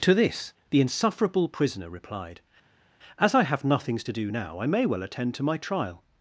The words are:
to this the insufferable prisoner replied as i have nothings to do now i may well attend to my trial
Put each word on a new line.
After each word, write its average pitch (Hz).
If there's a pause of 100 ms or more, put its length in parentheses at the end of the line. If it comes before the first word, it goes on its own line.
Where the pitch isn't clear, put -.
to 185
this - (180)
the 143
insufferable 185
prisoner 117
replied 87 (800)
as 208
i 247
have 143
nothings 135
to 117
do 107
now 92
i 110
may 214
well 107
attend 123
to 139
my 156
trial 127 (180)